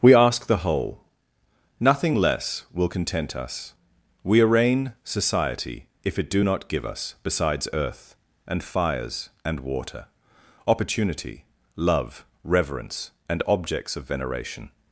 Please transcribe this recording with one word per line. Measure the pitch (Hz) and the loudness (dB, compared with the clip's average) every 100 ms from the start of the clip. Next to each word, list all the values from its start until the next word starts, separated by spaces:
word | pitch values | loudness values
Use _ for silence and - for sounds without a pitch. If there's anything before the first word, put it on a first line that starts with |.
We | 123 | 10
ask | 123 120 120 - | 10 8 2 0
the | 101 | 0
whole. | 87 73 55 - _ _ _ _ _ _ _ _ | 2 0 -2 -8 _ _ _ _ _ _ _ _
Nothing | 123 143 170 | 2 4 2
less | 123 82 62 - - - | 2 2 0 -6 -10 -8
will | 85 87 | -2 0
content | 95 85 85 73 | 0 -2 -4 -4
us. | 65 64 - - _ _ _ _ _ | -8 -8 -10 -14 _ _ _ _ _
We | 87 113 | 4 6
arraign | 110 113 120 131 135 - | 6 4 4 0 -4 -10
society | - 107 - 92 73 - - 55 - _ | -8 -4 0 0 -2 -4 -8 -10 -14 _
if | 95 98 | -4 -4
it | 78 | 0
do | 98 | 2
not | 101 95 - | 2 0 -2
give | 76 55 | -4 -4
us | - - - | -8 -12 -8
besides | - - 80 71 - | -6 -2 0 -2 -4
earth, | 78 67 - - _ _ _ - | -4 -4 -6 -20 _ _ _ -6
and | 90 | -6
fires, | - 92 82 69 58 - - _ | -4 -2 0 -2 -6 -10 -12 _
and | 82 78 | -8 -6
water, | 65 65 - - - _ _ _ _ _ - | -4 -6 -6 -14 -16 _ _ _ _ _ -2
opportunity, | 113 104 - 101 78 65 55 _ _ _ - | 0 0 -2 -2 -2 -10 -14 _ _ _ -2
love, | 87 78 57 - - _ | 2 2 -2 -14 -20 _
reverence, | - 90 71 65 55 - - _ - | 0 0 0 -6 -8 -12 -12 _ -6
and | 85 - | -4 0
objects | 98 80 73 - 80 | -2 0 -6 -6 -10
of | 69 | -6
veneration. | 69 65 62 58 - 55 _ _ | -6 -4 -6 -8 -12 -16 _ _